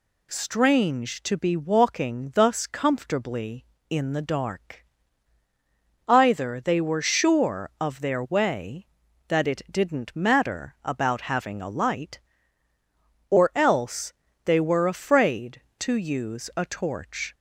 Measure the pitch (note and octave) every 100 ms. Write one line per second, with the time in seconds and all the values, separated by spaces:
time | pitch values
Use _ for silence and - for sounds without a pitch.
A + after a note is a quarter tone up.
0 | _ _ _ - - A3 C4 C#4 F#3 C3
1 | A#2+ - - F#3+ F3+ E3+ D3+ G#3+ A#3 -
2 | C3 A#2+ C3+ G3+ A3 - - - G3 C4+
3 | - C#3+ B2 A#2+ A2 B2 _ _ _ D#3
4 | C3+ C#3+ D3+ D3+ B2 F#2+ _ - _ _
5 | _ _ _ _ _ _ _ _ _ _
6 | - B3 C4 G#3 B2+ B2 D3 E3+ D#3+ D#3+
7 | D#3+ - D#4+ D#4+ F3+ F#2+ G2 _ D#3 C3+
8 | C#3+ B2+ B2 F#3 G#3+ A#2 F2 D#3 - _
9 | _ _ _ D#3+ D3 C3+ - F#3+ F#3 D3
10 | A#2 D#3 G3+ C4+ F3+ F2 C#2+ _ - C3+
11 | C3 B2 - C3 G#2 G2+ F#2+ A#2 A#3+ -
12 | D#3 - _ _ _ _ _ _ _ _
13 | _ _ _ F#3 F3+ - D4+ D3 A#2+ -
14 | - _ _ _ - E3 D#3 E3+ F3+ F#3
15 | - C#4+ G3 A2+ A#2+ - _ _ - A#3+
16 | D#3+ C#3 A2+ A#2 - - F3 - E3+ A2+
17 | - - - _